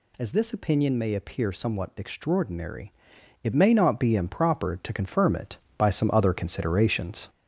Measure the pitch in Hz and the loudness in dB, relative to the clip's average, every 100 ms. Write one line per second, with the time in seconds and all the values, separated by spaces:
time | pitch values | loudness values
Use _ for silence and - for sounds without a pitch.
0 | _ - 110 165 226 - - 147 143 127 | _ -8 -2 -2 -2 -6 0 2 2 0
1 | 113 101 - - 107 92 117 104 90 - | -2 -4 -6 -4 -4 -2 -4 -4 -6 -8
2 | 104 - 131 185 113 85 80 69 110 _ | -12 -8 -2 -2 -2 -6 -8 -10 -14 _
3 | _ - - _ 117 127 202 226 165 107 | _ -20 -20 _ -2 4 4 6 4 2
4 | 120 110 90 - 165 156 87 90 - 104 | 2 2 0 0 0 2 -2 -4 -6 -6
5 | 98 - 190 90 - - _ _ 107 - | -2 2 2 0 -6 -16 _ _ 2 4
6 | 110 110 98 87 85 - 82 87 110 - | 2 4 2 0 -2 -2 0 2 2 0
7 | 87 - - _ | -6 -10 -12 _